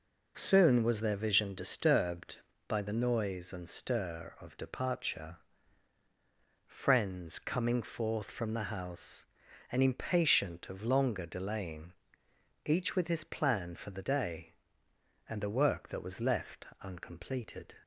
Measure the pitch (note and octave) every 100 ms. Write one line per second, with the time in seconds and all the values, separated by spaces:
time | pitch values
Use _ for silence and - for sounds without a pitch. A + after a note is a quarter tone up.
0 | _ _ _ - - G3 E3+ B2 A2+ G#2+
1 | A2 G2+ A2 A2+ G2+ F#2+ - - D#3+ B2+
2 | F2 F2 - - _ _ _ G#2+ G2+ A2
3 | B2 A#2 G2+ F#2 F2 F2+ F2 - - A#2
4 | F#2 E2 E2 - F2 - E2+ - B2+ B2
5 | - - D#2+ E2+ _ _ _ _ _ _
6 | _ _ _ _ _ _ _ - - B2+
7 | G2+ F#2 E2+ - - B2+ A#2 A#2+ - -
8 | A2 A2 G#2 - A2 A2+ G#2 G#2 F2+ F2
9 | - - - _ - - - B2+ C3 A#2+
10 | - F3 D#3+ - F#2+ E2+ - F#2+ A2 C3+
11 | C3+ F#2+ E2 F#2 F#2+ A2 F2 D#2 E2+ -
12 | _ _ _ _ _ _ - E3+ - F#3
13 | F3 E3+ - - D3 G#2+ F2 E2+ - F#2+
14 | F#2+ C#3 F#2+ E2 - _ _ _ _ _
15 | _ _ - A2 G2+ A2+ C#3+ E2+ - F#2
16 | F2+ F#2 A#2+ G2+ - - - - F#2+ F2+
17 | - E2+ - C3 A2+ - - -